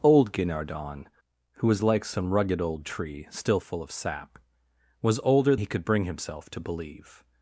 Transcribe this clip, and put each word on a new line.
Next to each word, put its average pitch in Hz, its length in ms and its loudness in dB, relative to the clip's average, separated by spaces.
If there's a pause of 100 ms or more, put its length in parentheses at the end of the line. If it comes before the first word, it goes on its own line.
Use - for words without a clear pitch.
Old 147 280 8
Guinardon, 76 760 -6 (500)
who 117 100 0
was 104 160 4
like 110 200 4
some 92 300 -4
rugged 98 260 2
old 80 260 -4
tree 76 440 -8
still - 300 0
full 85 240 -8
of 76 80 -12
sap, 73 480 -10 (600)
was 113 240 2
older 135 320 4
he 107 120 -2
could 85 180 -4
bring 107 200 2
himself 80 460 -8
to - 100 -10
believe. 82 640 -10 (160)